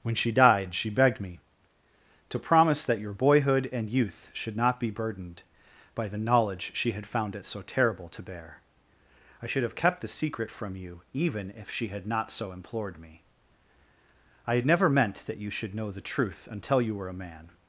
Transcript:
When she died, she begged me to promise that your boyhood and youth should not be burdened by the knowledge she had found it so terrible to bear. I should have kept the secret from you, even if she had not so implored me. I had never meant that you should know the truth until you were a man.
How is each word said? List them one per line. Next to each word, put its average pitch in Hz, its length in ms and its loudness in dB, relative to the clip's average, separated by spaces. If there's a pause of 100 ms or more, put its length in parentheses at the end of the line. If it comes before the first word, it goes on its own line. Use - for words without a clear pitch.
When 113 120 0
she 117 160 2
died, 107 420 6
she - 160 -4
begged 117 300 4
me 90 220 -8 (880)
to - 100 -4
promise 160 460 4
that 110 160 2
your 104 120 -6
boyhood 135 600 4
and 110 160 -2
youth 113 440 -2
should 107 220 -6
not 123 240 2
be 117 120 -2
burdened 95 520 -6 (520)
by 110 120 -2
the 101 100 -6
knowledge 110 560 2
she - 180 0
had 101 160 -8
found 107 280 -2
it 98 100 -10
so 101 160 -8
terrible 104 480 0
to - 120 -12
bear. 85 400 -14 (800)
I 117 60 -8
should 131 160 0
have 113 120 -4
kept 180 260 2
the 110 60 -6
secret - 440 -4
from 95 260 -8
you, 87 240 -12 (120)
even 113 440 -2
if 104 140 -12
she 110 160 -4
had 95 180 -8
not 110 240 -2
so 98 220 -6
implored 92 480 -8
me. 82 220 -20 (1200)
I 120 100 0
had 123 100 2
never 175 240 4
meant 123 380 2
that 107 120 -6
you 104 100 -6
should 101 260 -6
know 107 160 -4
the 95 100 -10
truth - 480 -4
until 120 320 0
you 110 140 -2
were 92 140 -6
a 90 40 -8
man. 85 380 -12 (160)